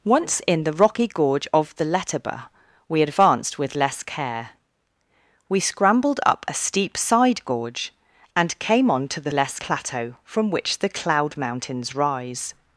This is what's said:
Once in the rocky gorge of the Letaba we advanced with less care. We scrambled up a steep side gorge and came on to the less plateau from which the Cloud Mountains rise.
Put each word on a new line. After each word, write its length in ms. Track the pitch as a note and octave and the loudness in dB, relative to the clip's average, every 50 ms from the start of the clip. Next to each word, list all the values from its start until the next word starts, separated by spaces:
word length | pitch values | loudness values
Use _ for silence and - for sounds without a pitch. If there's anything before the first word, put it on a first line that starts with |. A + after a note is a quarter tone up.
| _ | _
Once 380 | G#3 A#3+ D#4 - - - - - | 2 2 2 2 -2 -4 -2 0
in 160 | - F3 D#3+ D#3 | 0 0 0 0
the 100 | D#3+ D3+ | -2 4
rocky 320 | D#3+ G#3 G#3+ - - A#3+ | 4 4 4 6 0 -2
gorge 420 | G#3+ - - D3+ C#3 C3+ C#3+ - - - | -2 2 2 2 2 2 0 0 2 2
of 220 | D#3 D#3 - - | 2 2 0 -4
the 100 | - D#3+ | -6 -4
Letaba 640 | D#3 E3+ F#3 F3 - - C#3 - - - - B2 - _ _ _ _ _ _ _ _ | -2 -2 -4 -4 -4 -6 -6 -6 -6 -10 -10 -14 -18 _ _ _ _ _ _ _ _
we 140 | E3 D#3 D3+ | 0 2 2
advanced 560 | D3 - - G3 F3+ C3+ A2+ A2+ - - - | 2 4 6 6 6 6 4 -2 -8 -6 -4
with 160 | C#3+ C3+ - | -6 -4 0
less 260 | C#3+ C#3 C#3 - - | 0 0 0 -2 -8
care. 500 | - - - - C#3+ B2 A#2 A#2 A2+ - - _ _ _ _ _ _ _ _ _ _ _ _ _ _ _ _ _ _ | -12 -12 -8 -8 -6 -6 -6 -8 -10 -12 -18 _ _ _ _ _ _ _ _ _ _ _ _ _ _ _ _ _ _
We 120 | _ F#3+ G3 | _ -2 0
scrambled 600 | - - - - G3+ F#3+ G#3+ B3+ B3+ C#4+ C#4 - - | 0 -2 0 4 4 4 6 4 2 2 0 0 0
up 180 | - - - - | -2 -2 -2 -4
a 80 | - - | -8 -6
steep 420 | - - - - F#3+ G3 - _ | -4 -4 -2 0 -2 -2 -2 _
side 480 | - - - A3+ A#3 B3+ B3+ A#3+ - _ | -6 0 2 4 4 4 4 2 0 _
gorge 480 | - B2+ A#2 A#2 A#2 A#2+ - - - _ _ _ _ _ _ _ _ _ | -6 -6 -4 -4 -8 -8 -10 -10 -10 _ _ _ _ _ _ _ _ _
and 220 | F3 E3+ E3 - | 0 0 0 -2
came 320 | _ - - A3 B3 C4+ A#3 | _ 0 2 4 4 4 2
on 180 | D3 B2+ C#3 C3+ | 2 0 -2 -4
to 120 | - D#3+ | -8 -6
the 100 | C#3 D3 | -6 -2
less 260 | C#3+ C#3+ C#3 C3+ - | 0 0 0 -2 -4
plateau 580 | - - - E3 C#3 - - C3+ B2 A#2 A#2+ A#2+ _ _ | -12 -4 -4 -4 -4 -4 -6 -6 -6 -6 -8 -10 _ _
from 280 | - - A3 A3 G#3 | -4 -2 -2 0 0
which 280 | F3 - - - - - | -2 -2 -2 -4 -4 -2
the 80 | - | -4
Cloud 480 | G3 - - - F3 D#3 D3 D3 D3+ - | -4 -4 -4 0 2 2 2 2 0 -2
Mountains 600 | D3 C3+ A#2+ B2 B2+ - - C3 B2 A#2+ - C3 | -4 -4 -4 -4 -6 -6 -6 -6 -6 -6 -6 -2
rise. 580 | C#3 D3 C#3+ C#3 B2+ B2 B2 B2 - - - - _ _ _ _ | 0 0 0 0 -4 -8 -10 -10 -10 -10 -12 -14 _ _ _ _